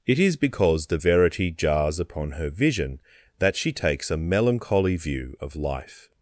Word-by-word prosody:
It 125 Hz, -, +3 dB
is 190 Hz, -2 st, +4 dB
because 100 Hz, -, +1 dB
the 85 Hz, -, -1 dB
verity 90 Hz, +3 st, +3 dB
jars 75 Hz, 0 st, 0 dB
upon 75 Hz, -3 st, -6 dB
her 75 Hz, 0 st, -5 dB
vision 85 Hz, -, 0 dB, 0.4 s
that -, -, +2 dB
she -, -, -1 dB
takes -, -, -1 dB
a -, -, -1 dB
melancholy 95 Hz, +1 st, +1 dB
view 70 Hz, -6 st, -7 dB
of 70 Hz, +2 st, -11 dB
life. 70 Hz, -3 st, -7 dB
85 Hz, 165 wpm, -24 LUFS, 75-100 Hz, 0.4 s, is